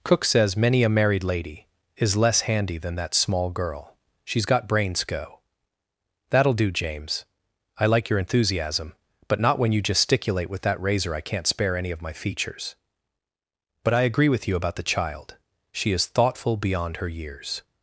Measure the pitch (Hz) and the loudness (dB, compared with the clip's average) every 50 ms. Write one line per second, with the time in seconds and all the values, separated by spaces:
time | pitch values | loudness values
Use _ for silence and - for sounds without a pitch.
0 | _ - 180 - - - - 120 107 101 92 107 113 120 127 127 120 110 107 110 | _ 2 2 2 2 2 4 4 4 4 2 2 2 4 4 4 4 4 4 4
1 | 107 104 101 95 92 90 90 87 80 80 76 - _ _ _ _ _ _ _ - | 4 4 2 2 0 -2 -2 -2 -4 -8 -12 -16 _ _ _ _ _ _ _ -2
2 | 120 104 92 104 113 117 107 - - - 113 107 101 90 85 82 87 87 85 87 | 0 0 4 4 4 4 4 2 0 0 0 0 0 -2 -4 -6 -6 -6 -6 -6
3 | 87 82 - - - - 98 90 90 90 87 90 90 82 73 73 73 - _ _ | -6 -2 -2 0 0 0 0 0 0 -2 -2 -4 -4 -4 -4 -8 -14 -18 _ _
4 | _ _ _ _ _ - - 120 104 - 127 120 113 101 110 107 104 95 87 - | _ _ _ _ _ -4 -2 -2 2 2 0 0 2 0 0 0 0 0 -2 -4
5 | - - 85 73 71 - - _ _ _ _ _ _ _ _ _ _ _ _ _ | -4 -4 -6 -6 -8 -10 -16 _ _ _ _ _ _ _ _ _ _ _ _ _
6 | _ _ _ _ _ _ - 127 143 143 123 107 110 98 87 - 87 80 78 76 | _ _ _ _ _ _ 2 4 4 4 2 2 0 0 0 -2 -4 -4 -6 -8
7 | 76 73 - - - _ _ _ _ _ _ _ _ _ _ - 110 110 113 117 | -8 -8 -8 -8 -10 _ _ _ _ _ _ _ _ _ _ 0 2 2 2 2
8 | 110 - 113 98 90 - - 123 113 92 95 87 78 76 - - 80 80 - _ | 2 0 -2 -2 0 2 2 2 2 2 0 -2 -4 -4 -6 -6 -8 -8 -14 _
9 | _ _ _ _ _ _ 107 101 110 123 143 135 123 110 110 107 98 - 95 - | _ _ _ _ _ _ 0 2 2 2 2 4 2 2 2 2 2 2 0 0
10 | - - 123 - - - 95 92 87 85 98 92 - 101 98 85 90 98 104 101 | 2 2 2 0 2 -2 -2 -2 -2 -4 -6 -2 0 -2 -2 0 0 0 0 0
11 | 87 87 78 78 - - - 95 82 - - - 107 95 90 90 90 90 85 80 | 0 -2 -4 -6 -4 -4 -6 -2 -2 -4 -2 0 0 0 0 -2 -2 -4 -6 -6
12 | 80 80 80 - - 101 101 - - - - - - - - _ _ _ _ _ | -8 -10 -10 -6 -6 -6 -4 -4 -6 -8 -8 -12 -12 -14 -14 _ _ _ _ _
13 | _ _ _ _ _ _ _ _ _ _ _ _ _ _ _ _ _ 110 117 123 | _ _ _ _ _ _ _ _ _ _ _ _ _ _ _ _ _ 2 2 2
14 | 127 123 110 143 147 147 131 107 - - 92 87 87 87 - - 87 - - 95 | 2 2 2 4 4 4 4 2 0 -2 -2 0 -2 -2 -4 -4 -4 -2 -2 -2
15 | 87 78 73 73 - - - _ _ _ _ _ _ _ - - - 107 95 90 | -2 -4 -6 -10 -14 -18 -20 _ _ _ _ _ _ _ -10 -4 -2 0 0 0
16 | - - _ - 117 127 - - - 123 113 104 101 98 95 87 85 85 82 - | -2 0 _ 4 4 4 2 -2 -2 -2 -2 0 0 -2 0 -2 -2 -4 -6 -6
17 | 95 87 82 82 78 73 67 67 - - - - _ _ _ _ | -6 -6 -6 -8 -10 -10 -12 -12 -10 -8 -10 -10 _ _ _ _